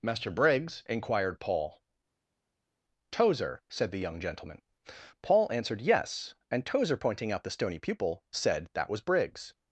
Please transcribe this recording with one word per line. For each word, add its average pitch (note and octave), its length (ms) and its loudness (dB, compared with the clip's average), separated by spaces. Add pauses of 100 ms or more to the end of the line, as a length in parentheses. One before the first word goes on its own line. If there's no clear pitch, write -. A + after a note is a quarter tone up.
"Master A2+ 280 -2
Briggs?" C#3+ 560 2
inquired G#2 520 0
Paul. D#2 440 -2 (1300)
"Tozer," D3+ 560 2
said G#2 240 -4
the G2 80 -4
young E2+ 220 -4
gentleman. E2+ 400 -8 (600)
Paul G#3 300 4
answered A2+ 300 -2
yes; - 540 0 (140)
and B2+ 160 -2
Tozer F#3+ 300 2
pointing A2 380 -2
out F#2 100 -4
the F#2 80 -8
stony F2 300 -2
pupil, F#2+ 420 -2 (100)
said E2 420 0
that - 140 -2
was G#2+ 140 -2
Briggs. D#3 520 0 (180)